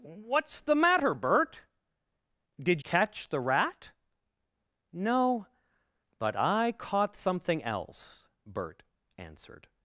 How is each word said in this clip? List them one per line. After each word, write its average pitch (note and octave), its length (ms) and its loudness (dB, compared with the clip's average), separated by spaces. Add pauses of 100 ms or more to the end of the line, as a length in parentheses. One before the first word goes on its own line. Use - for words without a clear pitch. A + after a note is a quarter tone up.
"What's A3 600 -4
the D4+ 120 2
matter, D4+ 400 4
Bert? C#3+ 500 2 (960)
Did D3 240 0
catch - 460 -2
the D3 100 -4
rat?" C#3 540 -2 (1000)
"No, A#3 540 0 (720)
but G#2+ 180 -2
I G#3 380 2
caught G3+ 420 -2
something F3 480 -2
else," - 680 -8 (180)
Bert F#2 360 -8 (360)
answered. - 500 -20 (160)